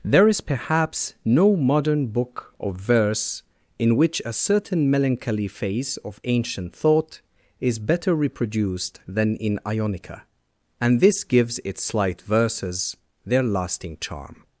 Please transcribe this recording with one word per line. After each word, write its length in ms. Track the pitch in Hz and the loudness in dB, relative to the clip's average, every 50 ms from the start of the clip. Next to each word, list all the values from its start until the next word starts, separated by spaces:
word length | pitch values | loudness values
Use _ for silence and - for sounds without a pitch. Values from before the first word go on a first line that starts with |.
| - | 0
There 240 | 104 123 170 208 | 4 4 6 6
is 140 | 220 208 - | 6 4 0
perhaps 720 | - - 139 120 - - 156 165 160 156 - - - - - _ _ | -4 -6 -6 -6 -2 -2 0 0 0 -2 -4 -8 -10 -10 -12 _ _
no 320 | 113 117 147 190 208 208 | 2 4 6 6 4 4
modern 520 | 175 135 123 143 151 143 151 151 151 139 | 4 2 2 2 2 2 2 0 0 -2
book 460 | 113 104 120 123 - _ - - - _ _ | -2 -2 -2 -4 -4 _ -16 -16 -16 _ _
of 160 | - 101 92 | -6 -6 -6
verse 680 | 92 98 107 120 117 107 104 110 - - - - - _ _ _ _ _ _ _ | -6 0 2 2 4 4 2 0 -2 -4 -6 -8 -10 _ _ _ _ _ _ _
in 180 | - 117 117 117 | 0 2 2 4
which 260 | 123 160 165 - - - | 4 2 2 0 -4 -6
a 80 | 120 110 | -6 -6
certain 560 | - - - 202 208 208 - 190 170 147 135 | -4 -2 0 0 0 0 0 0 0 2 2
melancholy 580 | 139 143 139 135 127 123 - 123 107 107 104 | 2 2 2 0 0 -2 -2 -4 -2 -2 -2
phase 500 | 95 - - - 98 98 117 135 - - | -4 -4 -6 -4 -4 -2 -4 -4 -6 -8
of 220 | - - 104 101 - - | -10 -10 -12 -14 -8 -4
ancient 520 | 123 123 120 117 - - - 90 85 - | 0 0 0 0 -2 -6 -6 -8 -8 -8
thought 460 | - - 156 156 160 160 _ - - _ _ _ _ _ _ _ _ | 0 2 4 4 4 2 _ -14 -20 _ _ _ _ _ _ _ _
is 180 | - 127 117 | -2 -2 -2
better 380 | 110 107 117 170 175 - 190 170 | -2 -2 -2 -2 0 2 0 0
reproduced 840 | 156 147 135 - - 123 107 107 110 104 95 92 90 - - _ - _ | 2 0 -2 -2 -4 -4 -2 0 0 0 0 -2 -4 -6 -10 _ -14 _
than 280 | - 95 107 110 110 110 | -6 -2 0 0 0 0
in 220 | - 113 107 104 - _ | -2 -2 -2 -2 -2 _
Ionica, 580 | 104 110 110 107 107 98 87 - - - - - _ _ _ _ _ _ _ _ _ _ _ | -4 -4 -2 -2 -2 -4 -6 -10 -14 -16 -16 -16 _ _ _ _ _ _ _ _ _ _ _
and 200 | 120 120 123 120 | 2 2 4 6
this 240 | 175 208 196 - - | 4 4 4 2 -4
gives 360 | _ 127 123 120 120 117 - - | _ 4 4 4 2 -4 -8 -8
its 200 | 98 95 - - | -8 -8 -8 -8
slight 400 | - - 107 101 95 90 - _ | -4 -2 0 0 0 -2 -6 _
verses 760 | 101 107 113 117 113 - - - 90 90 92 - - - _ _ _ _ _ _ | 0 2 2 2 0 -2 -6 -6 -6 -6 -6 -6 -8 -8 _ _ _ _ _ _
their 180 | 98 120 131 127 | -2 0 0 0
lasting 540 | 117 101 95 90 90 - - - 85 80 _ | 0 0 -2 -2 -4 -6 -8 -8 -12 -10 _
charm. 420 | - - - 73 69 - - - _ _ _ _ | -10 -10 -10 -12 -12 -16 -20 -20 _ _ _ _